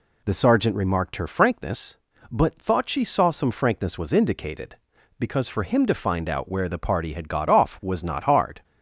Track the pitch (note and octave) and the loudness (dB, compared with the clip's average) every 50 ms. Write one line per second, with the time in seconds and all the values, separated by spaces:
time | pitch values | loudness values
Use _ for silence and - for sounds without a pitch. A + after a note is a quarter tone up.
0 | _ _ _ _ _ G#2 F#2+ - - B2 A#2 A2 - A#2 F#2 G#2 G2 F#2 F#2+ F#2 | _ _ _ _ _ -2 0 4 6 6 6 6 4 0 0 0 0 0 2 0
1 | F#2 - - - E2+ D#2 - - F#3 B3 B3 _ - C#2+ G#2+ - - - - _ | 0 -2 -4 -8 -8 -6 2 2 2 2 2 _ -6 -6 -4 -4 -4 -6 -10 _
2 | _ _ _ _ - - B2 A2 D#3 D#3+ _ - - - A3 A#3 B3 - - C#4 | _ _ _ _ -18 -10 0 0 0 0 _ -4 -2 0 0 0 0 -2 -2 -2
3 | A#3+ - - - F#3 F3 D3+ - - B2+ - - - A#2+ A2 _ G2+ F2+ - - | -2 0 2 2 2 2 2 0 -2 -2 -2 0 0 0 0 _ -4 -4 -4 -6
4 | E2 D2+ C3 G3+ A#3 D3+ F2 - - D#2 D2+ - - - - _ _ _ _ _ | -4 0 2 2 2 2 0 -4 -6 -10 -8 -8 -12 -14 -16 _ _ _ _ _
5 | _ _ _ _ - - - C#3 B2+ - - A2+ G2 - A#3 C#4 C4+ G#3+ F#3 - | _ _ _ _ -6 -2 -2 -2 -2 -2 -2 -4 -2 0 2 2 2 2 0 0
6 | - G2+ F2 E2+ E2 D#2+ D2+ C2+ C2 - F#2 F#2+ F#2 F2 F2 E2+ - - G2+ E2+ | 0 -2 -2 -2 -2 -2 -4 -4 -4 -4 -2 -2 -2 -2 -4 -6 -2 -2 -2 0
7 | E2 D#2+ D2+ F2 D#2+ D2+ E2 D2+ D#2 - G3+ G#3+ - - - - - F#2 F#2 E2+ | -2 -4 -6 -8 -8 -4 -4 -4 0 4 4 4 4 2 -4 -8 -4 -4 -4 -2
8 | F2 E2 D2 C#2+ - - C#3+ B2 C2+ - - - _ _ _ _ | -4 -4 -6 -4 0 2 2 2 2 0 -8 -18 _ _ _ _